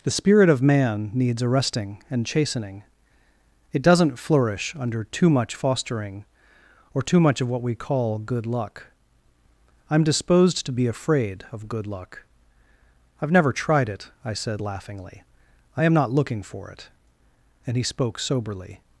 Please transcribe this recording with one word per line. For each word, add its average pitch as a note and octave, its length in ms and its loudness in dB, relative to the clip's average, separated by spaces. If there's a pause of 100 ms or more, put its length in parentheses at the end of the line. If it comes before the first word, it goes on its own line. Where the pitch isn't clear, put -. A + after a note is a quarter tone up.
The C3+ 80 -2
spirit G3 380 6
of C3 140 4
man A#2+ 500 2
needs B2 300 0
arresting A#2+ 540 -2 (120)
and A#2+ 160 -2
chastening. G#2+ 560 -4 (880)
It C#3+ 120 -2
doesn't E3+ 340 6
flourish A#2+ 640 0
under A#2 240 -4
too - 260 2
much B2+ 240 2
fostering G#2+ 720 -4 (720)
or C3 80 -2
too F3+ 160 4
much D#3 200 4
of B2+ 80 -2
what B2 140 -4
we A#2+ 140 -4
call A#2 420 -2
good A2 300 -6
luck. A#2 400 -6 (1040)
I'm D#3 120 4
disposed F3 640 2
to C#3 60 -4
be B2 160 0
afraid A2+ 640 -2
of G#2+ 160 -14
good A2 180 -6
luck." G2 380 -12 (1000)
"I've D3+ 100 -2
never E3 220 4
tried C#3 360 0
it," G2 200 -12 (160)
I G#2+ 80 -6
said G#2 260 -6
laughingly. G2 640 -12 (560)
"I D#3 60 2
am E3 100 4
not C#3 180 2
looking B2+ 300 0
for F#2+ 300 -14
it," - 180 -20 (800)
and A#2+ 100 -2
he B2+ 60 0
spoke - 340 -4
soberly. G2+ 640 -6 (200)